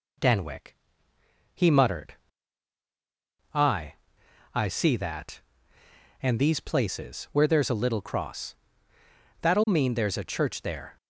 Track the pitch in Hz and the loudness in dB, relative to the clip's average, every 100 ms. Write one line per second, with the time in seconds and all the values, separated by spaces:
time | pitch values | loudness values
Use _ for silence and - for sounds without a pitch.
0 | _ _ 131 107 80 65 - _ _ _ | _ _ 2 2 -2 -10 -16 _ _ _
1 | _ _ _ _ _ - 175 143 120 82 | _ _ _ _ _ 0 4 6 4 0
2 | - - _ _ _ _ _ _ _ _ | -10 -20 _ _ _ _ _ _ _ _
3 | _ _ _ _ _ 151 147 92 76 - | _ _ _ _ _ 0 0 0 -6 -16
4 | _ _ _ _ _ 123 104 - 170 113 | _ _ _ _ _ -4 -2 0 0 0
5 | 87 78 - - _ _ _ _ _ - | -4 -6 -12 -20 _ _ _ _ _ -20
6 | _ _ 131 113 147 156 - 151 107 - | _ _ -2 2 0 0 -2 -2 -2 -4
7 | - - - 147 147 156 131 113 120 110 | -10 -14 -4 0 2 2 2 0 0 -2
8 | - 104 73 - - - _ _ _ _ | -4 -6 -6 -10 -16 -18 _ _ _ _
9 | _ _ _ _ 165 185 214 170 131 120 | _ _ _ _ 2 2 4 2 2 2
10 | 104 104 87 - 143 - 98 78 - _ | 0 -2 -6 -2 -2 -2 -6 -8 -12 _